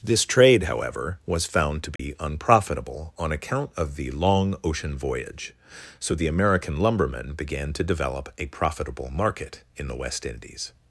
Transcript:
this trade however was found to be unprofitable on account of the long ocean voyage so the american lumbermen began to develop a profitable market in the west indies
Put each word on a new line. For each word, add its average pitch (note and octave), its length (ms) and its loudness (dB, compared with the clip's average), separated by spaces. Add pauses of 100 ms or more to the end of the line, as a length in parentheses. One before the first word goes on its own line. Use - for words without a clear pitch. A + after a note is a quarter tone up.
this A#2 220 2
trade B2+ 380 10
however B1+ 640 -4
was E2+ 180 0
found D#2 380 0
to D2+ 80 -8
be C#2 280 -8
unprofitable D#2+ 1000 2
on D#2+ 120 -2
account B2+ 460 -4
of D2 200 -4
the C#2 120 -6
long F#2+ 540 2
ocean D#2 340 -4
voyage C2 560 -8 (460)
so - 160 -2
the D#2+ 100 0
american F2+ 520 2
lumbermen C#2+ 560 0
began C#2+ 400 -6
to - 100 -2
develop C#2 560 -2
a D2+ 80 -6
profitable C2 640 -4
market G#2 500 -4 (160)
in C#2+ 100 -6
the B1 80 -6
west B1 300 -8
indies - 460 -10 (180)